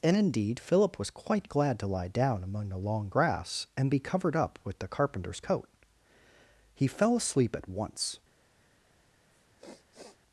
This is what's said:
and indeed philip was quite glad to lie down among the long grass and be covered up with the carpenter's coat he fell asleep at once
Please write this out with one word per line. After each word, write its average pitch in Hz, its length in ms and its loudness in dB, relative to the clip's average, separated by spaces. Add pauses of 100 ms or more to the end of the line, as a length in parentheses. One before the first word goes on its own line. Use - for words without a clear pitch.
and 170 140 6
indeed 120 420 2
philip 190 380 2
was - 140 -4
quite - 380 -2
glad 143 300 2
to 101 80 -2
lie 92 200 0
down 113 360 0
among 101 260 -6
the 95 80 -6
long 104 320 -2
grass - 600 0 (100)
and 135 140 2
be 139 80 4
covered 165 380 0
up - 260 -2
with - 160 -8
the 92 80 -6
carpenter's 95 540 -4
coat - 300 -4 (1040)
he 139 120 2
fell 233 300 2
asleep 131 380 2
at - 140 -10
once - 500 -6 (2250)